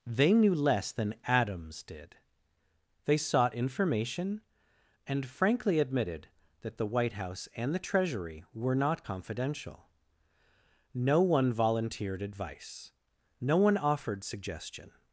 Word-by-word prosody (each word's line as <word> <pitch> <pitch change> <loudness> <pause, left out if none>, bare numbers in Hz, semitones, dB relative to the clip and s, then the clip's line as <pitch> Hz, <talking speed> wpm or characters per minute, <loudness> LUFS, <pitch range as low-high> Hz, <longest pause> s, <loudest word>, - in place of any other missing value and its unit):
They 135 - +4
knew 215 -4 +6
less 145 -2 +2
than 110 -1 -3
Adams 100 -11 0
did; - - -16 0.9
they 150 +1 +4
sought 125 -6 +3
information, 130 - -2 0.6
and 140 -1 -2
frankly 190 - +2
admitted 120 - -1 0.3
that - - -10
the 115 - -1
White 120 +2 0
House 95 -1 -7
and 120 +6 -2
the 185 - -1
Treasury 110 - -2
were 130 +3 -1
not 145 +4 +1
confidential. 125 +9 -6 1.1
No 135 +6 +3
one 150 -9 +4
volunteered 110 -4 -1
advice. 100 -5 -10 0.5
No 145 +6 +2
one 205 +2 +6
offered 145 - -1
suggestion. 100 -4 -9
125 Hz, 120 wpm, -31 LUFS, 105-150 Hz, 1.1 s, knew